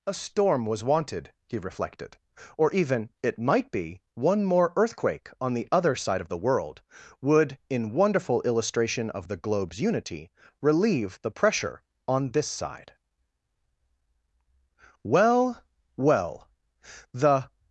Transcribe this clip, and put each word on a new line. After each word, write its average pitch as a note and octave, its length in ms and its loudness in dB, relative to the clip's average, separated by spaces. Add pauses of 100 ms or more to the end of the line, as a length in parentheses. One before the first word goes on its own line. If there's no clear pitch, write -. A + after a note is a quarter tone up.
A G3 80 -4
storm E3+ 500 0
was G#2+ 180 -2
wanted, B2+ 480 -2 (160)
he A2+ 120 -6
reflected; - 580 -8 (400)
or D#3 160 2
even, C3 380 0 (100)
it A#2 160 -2
might D3 320 0
be, F2 320 -6 (120)
one G3 320 0
more F3+ 320 2
earthquake D3 520 0 (120)
on B2+ 120 -2
the A#2 200 -4
other E3+ 200 2
side F#2+ 280 -2
of E2 80 -10
the F2 100 -6
world F#2 440 -2 (380)
would, D3+ 380 2 (100)
in A2+ 260 -2
wonderful F3+ 480 2
illustration A#2 680 -2
of F#2 160 -10
the G2+ 100 -6
globe's G2 440 -4
unity, A#2 500 -4 (320)
relieve D3+ 600 2
the - 100 -4
pressure - 500 -2 (240)
on C3 260 -2
this D3+ 180 -2
side. - 420 -10 (2000)
Well, A#3 640 2 (320)
well; A#2+ 540 2 (600)
the C3+ 360 2 (220)